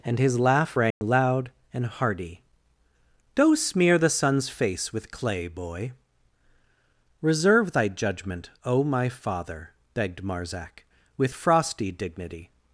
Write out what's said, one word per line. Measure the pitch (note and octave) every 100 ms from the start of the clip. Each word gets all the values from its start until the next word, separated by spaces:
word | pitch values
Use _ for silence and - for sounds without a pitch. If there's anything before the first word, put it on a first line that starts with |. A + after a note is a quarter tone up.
And | - A#2+
his | C3 A#2+
laugh | B2+ C3+ D#3+
rang | C3 A2+ - G#2+
loud | B2+ B2+ C3 B2+ _ _
and | B2+
hearty. | A#2+ - B2 F2+ E2+ F2 _ _ _ _ _ _ _ _ _
"Do | - D#4
smear | D4+ - F#3 F3 F3
the | D#3+
sun's | - C#3+ C#3 C3
face | - A2+ F2+ -
with | A2 -
clay, | - A#2+ F#2+ F2
boy." | E2+ F2 F2 B2 B2+ _ _ _ _ _ _ _ _ _ _ _ _
"Reserve | D#3 D#3 F#3 A3+ F#3+
thy | C#3+ G#2
judgment, | F#2+ G#2+ F#2 G2 F2 - _
O | B2+ B2+
my | D3 C3 B2+
father," | - A2+ F2+ E2+ D#2+ E2 _ _
begged | - G2+ F2
Marzak, | F#2+ F2+ F2 F#2 D#2+ - _ _ _ -
with | C3
frosty | - - E3 - - G2
dignity. | F2 F#2 E2 E2+ E2+ F2 _ _